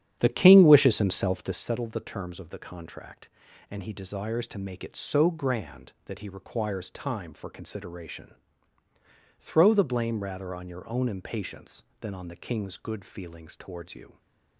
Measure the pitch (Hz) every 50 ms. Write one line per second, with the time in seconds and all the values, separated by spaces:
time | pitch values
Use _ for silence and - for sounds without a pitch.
0 | _ _ _ _ - 117 - - - 180 196 196 180 151 151 139 - - - -
1 | 104 95 - - - 92 95 - - - 92 - - - 117 120 120 113 110 110
2 | - - - 107 90 90 87 92 90 85 - 90 - - 90 87 85 80 - -
3 | - - - _ - _ _ _ _ _ - - _ _ - 101 90 107 98 -
4 | 95 - 107 98 104 110 113 120 117 - - 104 95 95 92 - - - - -
5 | - - - 147 156 175 165 156 143 131 127 113 95 - 71 64 65 - _ _
6 | _ - 98 - 104 101 90 95 _ - - 117 107 107 101 95 90 - _ -
7 | - 139 123 104 92 82 76 - - 85 - - 92 - - 101 90 87 85 87
8 | 82 78 - - - - - _ _ _ _ _ _ _ _ _ _ _ _ _
9 | _ _ _ _ _ _ _ _ - - - 156 170 208 226 202 175 123 123 120
10 | 117 117 113 107 98 95 92 92 95 90 92 90 90 90 87 90 - - 117 127
11 | 127 123 101 92 - - - 113 95 - - - 76 - - - _ _ _ _
12 | - 104 98 92 90 87 82 _ - - 123 110 101 98 - - _ 110 110 107
13 | 98 - - 101 92 85 85 82 82 82 - _ - - 90 87 85 - - -
14 | - - _ _ _ _ _ _ _ _ _